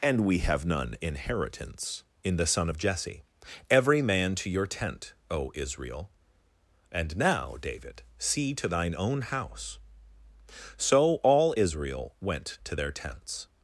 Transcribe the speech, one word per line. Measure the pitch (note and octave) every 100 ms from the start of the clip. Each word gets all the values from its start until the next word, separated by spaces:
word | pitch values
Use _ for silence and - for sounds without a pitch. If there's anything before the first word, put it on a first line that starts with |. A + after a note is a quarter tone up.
and | C#3+ B2+
we | G2 F2
have | E2 D2
none | E2 D2+ A#1+ A1+
inheritance | E2 C#2+ - A#2 D2+ - - - - - _ _
in | F#2+ F2
the |
son | E2 - E2
of | D#2+
Jesse: | G2+ F#2+ - - _ _ - - -
every | C3 C3 D3
man | B2+ F#2+ F#2
to | F#2+ F#2+
your | F#2 G2
tent, | - G#2+ - - - _
O | D#2+ C2
Israel: | D2 C2 - B1 B1+ G2+ _ _ _ _ _ _ _ _
and | E2+ D#2+ F2
now, | E3+ A#2+ C2 A#1
David, | C2 A#1 - - - -
see | - - C#3
to | C#3+ F#2+
thine | E2+ F2
own | D#2 G2+ C#3
house. | A#2+ C3+ - - - - - - - - - - - - - -
So | - C3+ D#3+ E3
all | B2+ C#3+ D#3+
Israel | A2 F#2+ D#2 C#2 C2 A#1+ _
went | F#2+ D2+ - -
to | -
their | D2 C#2+
tents. | - C#2 - - - - _